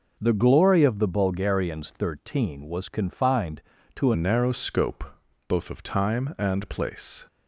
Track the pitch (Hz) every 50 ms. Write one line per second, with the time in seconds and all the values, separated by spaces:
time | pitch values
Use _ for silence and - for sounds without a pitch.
0 | _ _ _ _ 104 117 113 98 117 123 131 151 180 196 190 175 151 131 110 101
1 | 107 95 85 104 98 95 90 87 95 101 98 95 92 87 80 78 76 - _ _
2 | 107 87 78 - _ - - 143 127 87 71 69 71 76 85 90 95 - - 113
3 | 98 87 - - 135 127 131 120 92 80 80 - _ _ _ _ _ _ _ -
4 | 139 127 113 82 82 92 110 120 123 127 123 - - - - 95 76 58 - _
5 | - - - _ _ _ _ _ _ _ 92 87 - - 85 - - - - 98
6 | 98 104 113 123 131 139 - - 104 98 95 95 98 - - - 78 - - -
7 | - - - - - _ _ _ _